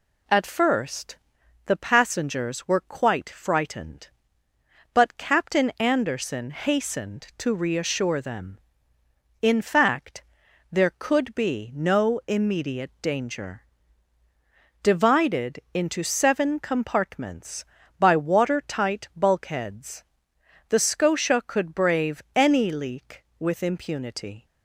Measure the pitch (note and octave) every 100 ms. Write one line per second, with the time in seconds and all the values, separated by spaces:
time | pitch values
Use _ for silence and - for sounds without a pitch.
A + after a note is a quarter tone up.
0 | _ _ _ G3+ - - E4+ A2+ C3 -
1 | - - _ _ _ _ - G3 - A#3+
2 | A#3+ - D3 C3 A#2+ B2 - F#3 _ -
3 | A#3 E3 - - - D#3+ D3+ A#2 D#2+ C#2+
4 | - _ _ _ _ _ _ _ _ -
5 | A#3+ - - D4+ - D#4 B3+ - A#3 C4
6 | F#3+ B2+ - B2+ A#2+ C#3+ - F#3+ - -
7 | G2+ G#2 - - B3 G3+ E3+ E3 E3+ -
8 | F#3 D3+ C3+ A2+ F#2 F#2+ _ _ _ _
9 | _ _ _ _ A3+ A#3 - D4 B3 B2+
10 | - - _ _ _ _ _ F3 F3+ _
11 | - D4+ B3+ A#3 G#3+ A2+ A2 C#3 E3 G3+
12 | G#3+ A#3 - G#3 G#3 F#3 C#3+ B2+ C3+ _
13 | E3 C#3+ A#2+ - F#2+ G2 _ _ _ _
14 | _ _ _ _ _ _ _ _ G#3 F3+
15 | A3+ C#4+ D#4+ D#3 A#2+ - _ F3+ F3 -
16 | E3 - C4+ C4+ C#4+ D4+ - B3+ A#3 G#3+
17 | F#3+ - A2 E2+ - - - _ _ _
18 | F#3+ E3 D3 F#3+ A#3+ C#4+ - - G3 G3+
19 | - E3 F#3+ F#3 - D3 A2 G#2 C#3 -
20 | _ _ _ _ _ _ _ A3+ - -
21 | D#4 D#4 - B3 - G#3+ E3+ E3 F#3 E3
22 | D#3 D3+ - - C#4+ C#4+ G#3 D3+ C#3 B2
23 | _ - _ _ E3+ E3+ F3+ F3+ - D3
24 | A#2+ - G#2 G#2 _ _